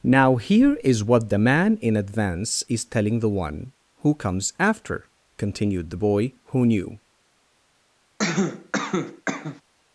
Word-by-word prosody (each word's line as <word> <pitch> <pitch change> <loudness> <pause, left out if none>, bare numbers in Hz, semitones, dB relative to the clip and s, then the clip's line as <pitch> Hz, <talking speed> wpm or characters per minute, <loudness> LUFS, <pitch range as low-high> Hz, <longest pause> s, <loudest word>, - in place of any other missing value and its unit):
"Now, 130 0 +6
here 250 - +4
is 125 -6 +3
what 115 0 +3
the 100 - +1
man 160 - +4
in 115 -1 0
advance 105 0 -2
is 120 0 -2
telling 115 -1 -1
the 110 -1 0
one 95 - -6 0.2
who 150 -1 +2
comes 100 -7 -3
after," 215 +5 -1 0.3
continued 100 -5 -3
the 90 - -9
boy 105 +6 0 0.2
who 125 -4 +2
knew. 110 0 -1
110 Hz, 120 wpm, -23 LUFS, 100-130 Hz, 0.3 s, Now